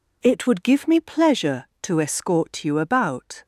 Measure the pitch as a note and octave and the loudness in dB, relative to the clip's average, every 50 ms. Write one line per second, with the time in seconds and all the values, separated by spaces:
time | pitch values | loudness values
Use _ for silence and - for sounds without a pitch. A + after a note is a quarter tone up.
0 | _ _ _ _ - A#3+ B3 - - B3 A#3 F3 _ A#3+ C4+ C#4+ - D#4 E4 E4 | _ _ _ _ 2 2 2 2 0 0 0 0 _ 0 0 0 2 0 0 0
1 | - - - D4+ E4 D#4+ C4 - - D3 C3+ B2 - _ _ _ - - F3+ D#3+ | 0 -2 -2 2 2 2 2 2 -2 -4 -4 -4 -10 _ _ _ -6 -2 -2 -2
2 | D3+ D3 - - - - F3 E3 D#3+ - - - - D3+ D3 D3+ D#3+ D#3+ B3+ C4 | -2 -2 -6 -6 -4 0 0 0 -2 -4 -8 -8 -6 -2 -2 -2 0 0 0 0
3 | A#3 D#3+ C3 - _ _ - - _ | 0 -2 -6 -8 _ _ -20 -20 _